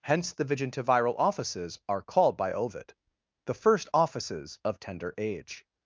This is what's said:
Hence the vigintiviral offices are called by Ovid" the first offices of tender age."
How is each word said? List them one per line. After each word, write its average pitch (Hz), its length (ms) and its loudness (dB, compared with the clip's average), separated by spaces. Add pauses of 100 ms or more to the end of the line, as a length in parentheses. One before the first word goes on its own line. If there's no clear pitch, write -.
Hence 170 280 0
the - 120 -4
vigintiviral 127 720 2
offices 113 680 -2
are 98 140 -2
called 160 340 2
by 92 160 -2
Ovid" 98 440 -6 (500)
the 123 80 -2
first 214 400 2
offices 120 720 -2
of 107 140 0
tender 87 380 -8
age." 104 460 -6 (220)